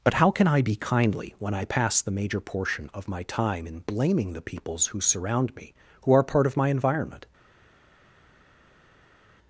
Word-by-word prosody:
But - - +4
how 190 - +6
can 200 -1 +4
I 145 -4 +4
be 110 -3 -1
kindly 115 -2 -1
when 100 0 -5
I 95 0 -4
pass 115 -1 +2
the - - -7
major 100 +1 -3
portion 95 -6 -5
of 100 0 -12
my 90 -3 -6
time 100 -4 -3
in 80 0 -12
blaming 110 - -1
the 80 - -10
peoples 80 0 -1
who 105 - -8
surround 100 +7 +2
me - - -18 0.3
who 130 - +3
are 135 +1 +8
part 140 +1 +2
of 135 - -6
my 135 0 +3
environment? 135 +2 -2
110 Hz, 175 wpm, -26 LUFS, 95-130 Hz, 0.3 s, are